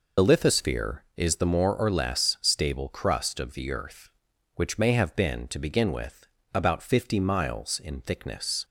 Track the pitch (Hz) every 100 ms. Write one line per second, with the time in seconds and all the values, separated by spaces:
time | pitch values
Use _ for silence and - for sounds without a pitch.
0 | _ - 95 165 143 - - 60 53 -
1 | _ - 85 - 87 87 95 - 110 90
2 | 62 - - - - - 76 67 67 -
3 | 101 65 - - 62 67 65 65 - -
4 | - _ _ _ _ - 87 - 113 120
5 | 87 - 90 58 60 71 73 117 110 62
6 | 57 - _ _ _ 95 87 80 - 123
7 | - 104 95 98 69 57 - - 80 67
8 | - 87 - 50 - - -